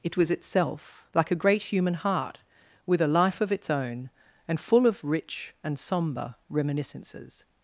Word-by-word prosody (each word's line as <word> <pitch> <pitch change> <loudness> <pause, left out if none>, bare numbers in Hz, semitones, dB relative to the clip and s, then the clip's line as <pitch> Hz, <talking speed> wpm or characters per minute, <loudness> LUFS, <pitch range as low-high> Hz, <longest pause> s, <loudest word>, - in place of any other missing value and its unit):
It 170 - -5
was 175 -1 +4
itself 175 -4 -2
like 165 +1 +2
a - - +4
great 200 +4 +3
human 185 -4 +1
heart, 190 +2 -2 0.5
with 180 -2 +2
a 165 - +4
life 180 +6 +3
of 210 -1 +1
its 200 -3 -2
own, 130 -3 -3 0.4
and 165 -1 -1
full 235 +8 +5
of 220 -7 +1
rich 155 +2 -4
and 145 -2 -4
sombre 155 -10 -3
reminiscences. 145 -1 -5
170 Hz, 165 wpm, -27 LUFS, 150-190 Hz, 0.5 s, full